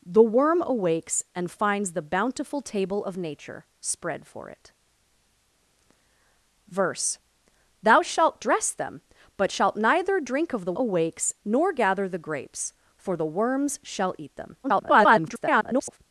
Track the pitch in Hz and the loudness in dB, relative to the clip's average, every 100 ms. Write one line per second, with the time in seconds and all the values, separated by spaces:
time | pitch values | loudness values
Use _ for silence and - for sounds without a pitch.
0 | 180 196 226 233 302 349 - 247 180 165 | 2 6 6 6 4 2 0 0 0 0
1 | - - - 180 175 - 208 202 196 170 | -2 -6 -6 -8 -8 -2 0 0 -2 -6
2 | 151 180 233 254 294 285 - 208 190 202 | -4 -2 -2 -4 -8 -8 -6 -4 -2 -4
3 | 202 190 165 147 - - _ _ - - | -6 -8 -8 -10 -14 -16 _ _ -8 -6
4 | 170 147 156 - - - - _ _ _ | -6 -10 -12 -16 -16 -18 -20 _ _ _
5 | _ _ _ _ _ _ _ _ _ _ | _ _ _ _ _ _ _ _ _ _
6 | _ _ _ _ _ _ _ 175 180 127 | _ _ _ _ _ _ _ -2 -2 0
7 | - - _ _ _ _ _ _ 214 262 | -4 -6 _ _ _ _ _ _ 4 4
8 | 339 - 320 - 226 381 - - 143 - | 4 2 0 0 -2 0 -2 -6 -10 -10
9 | _ _ _ - 190 - 202 208 220 320 | _ _ _ -4 -4 2 0 2 2 2
10 | 370 392 254 262 330 233 175 175 247 180 | 2 -2 -2 -4 -2 -4 -4 -2 0 0
11 | 165 - - - 202 240 359 285 196 190 | 0 -2 -6 -6 -2 2 2 2 0 0
12 | 190 175 151 147 - - - _ _ _ | -2 -6 -6 -8 -8 -10 -12 _ _ _
13 | - 170 160 165 233 269 285 - - - | -6 -2 -2 0 0 0 -2 -6 -10 -4
14 | 185 - 147 - - - 269 202 - 269 | -4 -4 -14 -14 -16 -10 0 0 6 6
15 | 214 220 160 - - 254 - 247 - _ | 8 6 2 -4 0 2 2 -2 -2 _
16 | _ | _